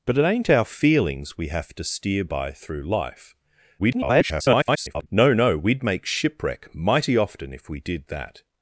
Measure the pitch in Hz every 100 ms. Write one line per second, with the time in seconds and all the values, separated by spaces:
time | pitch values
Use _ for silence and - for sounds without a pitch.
0 | - 127 160 233 226 135 107 - 147 156
1 | 85 69 71 - 78 82 - - 85 -
2 | 101 98 87 71 69 - - 76 71 104
3 | 64 - - _ _ _ _ _ 104 247
4 | 226 135 - 76 - 120 147 143 - -
5 | - 98 135 110 123 78 92 131 117 92
6 | - - 151 - 69 60 - 71 87 139
7 | 151 117 104 - 67 65 - 73 90 85
8 | - 78 57 - _ _